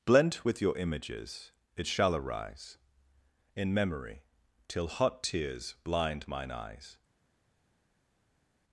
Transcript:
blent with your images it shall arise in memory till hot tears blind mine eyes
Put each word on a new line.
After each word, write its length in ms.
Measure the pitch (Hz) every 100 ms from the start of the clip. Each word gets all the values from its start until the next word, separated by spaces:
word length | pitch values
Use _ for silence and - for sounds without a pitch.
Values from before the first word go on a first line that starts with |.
blent 440 | - 127 165 -
with 160 | 120 110
your 160 | 95 -
images 720 | 90 76 - 57 57 - - _ _ -
it 80 |
shall 300 | - - 95
arise 640 | 80 65 55 53 53 - - _ _ _ _ _ _ _
in 180 | - 95
memory 520 | 101 98 73 58 57 _ _ _ _ -
till 200 | 87 82
hot 340 | - 127 -
tears 540 | - 87 71 64 - -
blind 420 | 82 85 80 73 -
mine 240 | 69 65
eyes 480 | 60 53 53 - - _ _ _ _ _ _ _ _ _ _ _ _ _ _ _ _ _